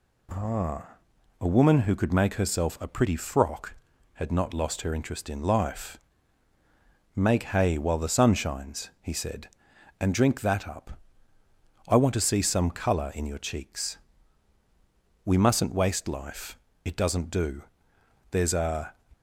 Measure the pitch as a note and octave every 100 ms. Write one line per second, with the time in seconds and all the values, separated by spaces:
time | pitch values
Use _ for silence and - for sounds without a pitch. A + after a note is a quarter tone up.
0 | _ _ - F#2 G#2+ A2+ E2 C#2+ - -
1 | _ _ _ _ F2+ G2+ D3 D3+ G#2 G2
2 | D#2+ F2+ G2 - F#2+ - E2 - F2+ -
3 | A#2+ D#2 - C#3 A2+ - - - _ _
4 | _ - D#2+ F2 F2+ D#2+ D#2+ - E2 D#2+
5 | - F2 - C#2+ E2 A2 D2+ - - -
6 | _ _ _ _ _ _ _ _ _ _
7 | _ - G2+ A#2 - G2 F#2 D#2+ D#2 E2
8 | D#2+ - B2 F2+ D#2+ C2+ C#2 D2 - _
9 | - D#2 E2 - - _ _ _ - _
10 | G2 F#2+ C3+ C3 G#2 G2 - D2+ - -
11 | - _ _ _ _ _ _ _ - A#2
12 | C3+ A#2 - G#2 F#2 G2 F2 - - F#2
13 | C#2+ C#2+ D2 C#2+ - D2+ C2+ - - -
14 | _ _ _ _ _ _ _ _ _ _
15 | _ _ - F#2 G#2+ - D2+ F#2 F#2+ -
16 | - C#2 C#2+ - - - _ _ F#2 -
17 | F2+ F2+ D#2+ F#2 D#2 C#2 - _ _ _
18 | _ _ _ F#2 F2 F2 E2 D#2 D2+ _
19 | _ -